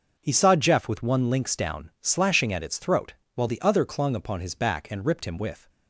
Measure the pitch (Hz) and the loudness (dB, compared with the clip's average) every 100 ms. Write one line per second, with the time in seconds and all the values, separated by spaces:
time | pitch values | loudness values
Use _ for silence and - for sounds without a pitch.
0 | _ _ - 131 190 180 127 139 - 110 | _ _ -2 4 6 6 4 2 2 -4
1 | 120 131 123 131 120 - 87 78 78 _ | 0 0 2 0 -2 -4 -4 -6 -12 _
2 | - - 190 - 117 90 76 - - 156 | -4 0 2 2 0 -4 -6 -8 0 0
3 | - - _ - 120 120 190 196 135 - | -2 -20 _ -4 -2 0 2 2 0 -2
4 | 143 113 - 95 90 - 117 78 - 101 | -2 -2 -4 -6 -6 -2 -2 -2 -6 -6
5 | 104 165 - 82 104 73 _ _ | -4 -4 -6 -6 -6 -8 _ _